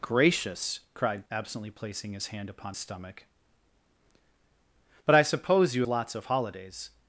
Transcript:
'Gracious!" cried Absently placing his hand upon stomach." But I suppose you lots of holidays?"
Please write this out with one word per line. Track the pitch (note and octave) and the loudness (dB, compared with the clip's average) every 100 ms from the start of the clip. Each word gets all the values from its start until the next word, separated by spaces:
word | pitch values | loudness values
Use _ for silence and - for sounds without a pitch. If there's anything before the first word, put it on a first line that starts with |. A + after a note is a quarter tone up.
'Gracious!" | - A#2+ D#3 E3+ G#2 F2 - - _ | 0 4 4 4 -4 -6 -8 -8 _
cried | - A#2 G#2 - | -4 -2 -2 -6
Absently | G#2+ G2+ A#2+ G#2+ | -8 -6 -10 -12
placing | - A2 G2 G#2+ | -10 -10 -8 -10
his | G2+ - | -10 -8
hand | G#2+ G2 | -8 -10
upon | - G2+ G2 | -10 -10 -10
stomach." | - F#2 F#2 - _ _ _ _ _ _ _ _ _ _ _ _ _ _ _ _ _ _ | -10 -10 -12 -16 _ _ _ _ _ _ _ _ _ _ _ _ _ _ _ _ _ _
But | - | 6
I | D3+ | 6
suppose | D3 D#3 - F#3+ F3 | 6 -2 4 4 4
you | B2 A#2+ | 2 0
lots | A#2+ A2+ | 0 -2
of | A2 - | -8 -2
holidays?" | C3 A2 F#2 F#2+ - - _ | -2 -2 -8 -14 -16 -16 _